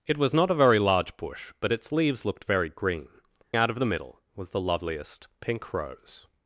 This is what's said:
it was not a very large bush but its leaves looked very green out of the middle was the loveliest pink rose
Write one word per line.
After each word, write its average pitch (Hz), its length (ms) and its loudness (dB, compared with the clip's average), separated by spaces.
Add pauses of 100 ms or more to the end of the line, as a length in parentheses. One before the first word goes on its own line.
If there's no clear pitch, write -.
it 151 100 -2
was 139 160 2
not 175 180 4
a 180 40 2
very 127 240 6
large 95 360 2
bush - 440 -12
but 110 140 0
its - 200 -2
leaves 151 320 0
looked - 220 -4
very 92 240 2
green 85 380 -4 (480)
out 113 140 2
of 113 100 -6
the 131 60 0
middle 73 360 -6 (140)
was 95 140 -10
the 101 100 -4
loveliest 85 680 -4 (120)
pink - 340 -6
rose - 520 -10 (200)